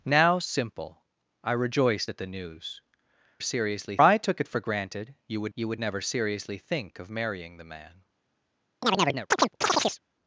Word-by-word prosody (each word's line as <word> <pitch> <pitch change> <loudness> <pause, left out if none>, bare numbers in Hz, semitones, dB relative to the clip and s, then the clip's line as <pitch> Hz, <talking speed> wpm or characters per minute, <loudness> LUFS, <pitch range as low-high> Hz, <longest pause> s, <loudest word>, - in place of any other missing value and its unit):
Now 160 +6 +6
simple 135 -9 -5 0.4
I 115 - -1
rejoiced 120 -2 +1
at - - -8
the 95 - -7
news; 90 -3 -10 0.6
seriously 105 -4 -2
I 200 +5 +10
took 190 -6 -2
it 150 - -1
for 120 - -2
granted 105 +3 -5
you 110 -3 -5
would 105 -1 -6
you 115 -1 -4
would 115 0 -5
never 105 -3 -3
seriously 105 -3 -2
think - - -6
of 90 - -13
marrying 100 -7 -5
the 85 - -16
man." 80 +3 -17
105 Hz, 140 wpm, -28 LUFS, 95-120 Hz, 0.6 s, I